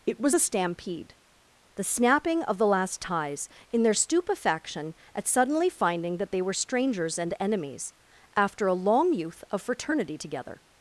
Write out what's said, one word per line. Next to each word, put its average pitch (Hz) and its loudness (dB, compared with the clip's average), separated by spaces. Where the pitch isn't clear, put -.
It 220 -2
was 254 2
a 349 4
stampede, 180 -2
the 202 -6
snapping 294 2
of 196 -2
the 214 4
last 190 2
ties, 151 -4
in 233 2
their 220 6
stupefaction 175 -2
at - -6
suddenly 302 2
finding 175 0
that 196 -4
they 185 0
were 185 -2
strangers 202 -2
and 170 -2
enemies, 190 -4
after 202 2
a 185 4
long 226 4
youth 165 -4
of 196 -2
fraternity 247 -4
together. 147 -10